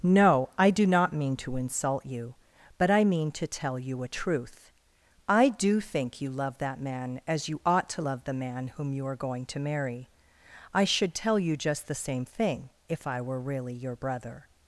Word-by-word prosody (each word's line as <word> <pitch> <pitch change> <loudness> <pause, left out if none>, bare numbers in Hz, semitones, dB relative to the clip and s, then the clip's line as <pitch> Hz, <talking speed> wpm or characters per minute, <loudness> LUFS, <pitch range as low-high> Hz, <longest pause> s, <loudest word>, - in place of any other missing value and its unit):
"No; 180 -8 +7
I 190 +1 +8
do 205 +1 +4
not 180 -1 +5
mean 140 -3 -1
to 130 0 -6
insult 135 +1 -1
you, 120 -1 -9 0.4
but 180 0 +4
I 205 +1 +7
mean 165 -7 +2
to 160 - -4
tell 135 -4 -4
you 130 0 -6
a - - -5
truth. 150 -1 -4 0.6
I 225 +7 +8
do 210 -3 +2
think 145 - -4
you 140 - -3
love 135 -1 -4
that 135 -2 -4
man 130 -1 -6
as 160 -3 -1
you 155 -1 -5
ought 180 +2 +4
to - - -4
love 135 -5 -3
the 140 - -4
man 130 0 -5
whom 140 +2 -6
you 135 0 -4
are 135 -1 -4
going 130 -1 -5
to 130 - -7
marry. 140 -4 -4 0.6
I 195 +1 +5
should 190 -2 +3
tell 220 -1 +2
you 165 -5 0
just 150 0 -2
the 150 - -4
same 130 -2 -3
thing 185 - -2 0.2
if 165 -3 -5
I 125 -3 -3
were 130 +1 -5
really 130 -2 -5
your 125 0 -7
brother. 125 -2 -7
140 Hz, 205 wpm, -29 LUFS, 130-175 Hz, 0.6 s, I